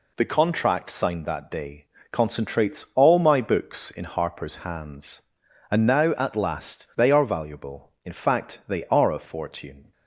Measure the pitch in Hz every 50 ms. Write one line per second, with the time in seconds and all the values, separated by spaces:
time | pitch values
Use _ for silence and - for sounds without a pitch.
0 | _ _ _ - 120 - - - 160 175 160 - - 110 90 90 - - - -
1 | - 90 87 85 78 82 80 73 71 - - 82 73 71 73 71 _ _ _ -
2 | - _ - - 117 107 - - 110 - - 120 107 101 - - - _ _ 131
3 | 139 160 175 175 170 156 147 131 113 - 110 87 - - - - - - - 95
4 | 90 - - - 85 85 - - 78 76 - - - 90 85 80 78 73 73 71
5 | - - - - _ _ _ _ _ _ _ _ _ _ 107 110 110 117 131 147
6 | 156 165 160 - 131 - - 107 98 85 78 - - - - - - _ _ -
7 | 120 135 143 147 143 110 101 82 78 76 73 71 - 69 69 71 - _ _ _
8 | _ 87 85 - - 143 127 110 - - - - _ - 101 87 - - 123 147
9 | 135 98 78 73 - - - 80 78 71 - - - 69 69 69 71 _ _ _
10 | _